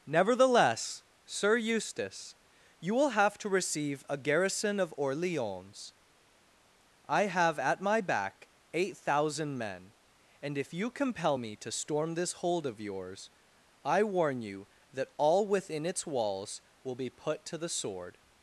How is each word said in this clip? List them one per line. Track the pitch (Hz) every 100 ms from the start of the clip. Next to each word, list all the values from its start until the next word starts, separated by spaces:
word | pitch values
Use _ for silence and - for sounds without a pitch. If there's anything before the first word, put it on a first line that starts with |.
"Nevertheless, | - 160 190 240 262 233 139 113 - - _ _
Sir | - - 202 233
Eustace, | 220 226 - - 98 - - - _ _ - _
you | 165
will | 233 294
have | 214 202 -
to | 214
receive | 185 - 156 147 139 -
a | 143
garrison | 127 151 190 - 214 202
of | 175 -
Orleans. | 139 139 185 156 110 92 95 104 - _ _ _ _ _ _ _ _ _ _ _
I | - 156
have | 202 175 170 151
at | 131 165
my | 196 220
back | 175 117 98 - - _ _
eight | 160 185 123
thousand | - 143 156 143 151 131
men, | 107 92 92 _ _ _ _ _
and | 143 139
if | 131
you | 165 233
compel | - 277 202 165
me | 135 113 107
to | 117
storm | - - 151 160
this | 165 175
hold | - 175 175
of | 143 107
yours | 104 95 92 98 - _ _ _ _ _
I | 135 175
warn | 214 185 156 127
you | 107 98 101 _ _
that | 131 131 -
all | 147 185 208
within | 196 - 156
its | 160 185
walls | - 131 104 95 101 - _ _
will | 131
be | 127 127
put | - - 151 -
to | 165
the | 165
sword." | - 123 92 90 - _ _